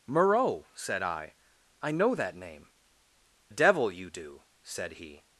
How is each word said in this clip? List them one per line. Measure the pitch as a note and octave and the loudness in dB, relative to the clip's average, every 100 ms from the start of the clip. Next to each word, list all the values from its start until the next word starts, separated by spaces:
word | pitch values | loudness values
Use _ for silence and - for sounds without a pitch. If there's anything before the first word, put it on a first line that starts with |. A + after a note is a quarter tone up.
| - | 0
"Moreau!" | D3+ G3 G#3+ B3 F2 - | 4 6 6 2 -2 -10
said | - - G2 | -12 -4 -2
I. | F#2 E2 D#2 _ _ _ _ _ | -2 -4 -8 _ _ _ _ _
"I | D3 | -4
know | D#3 A3 | 2 2
that | G3 F#2+ | 2 -4
name." | E2+ F2 D2+ - _ _ _ _ _ _ _ _ | -6 -16 -16 -20 _ _ _ _ _ _ _ _
"Devil | G#2+ E3 F3+ A2+ | 4 4 6 0
you | F2+ F#2 | -2 -12
do!" | - D2+ C#2+ _ _ | -12 -14 -16 _ _
said | - - F2 | -12 -10 -8
he. | D#2+ D#2+ D2 _ | -10 -16 -18 _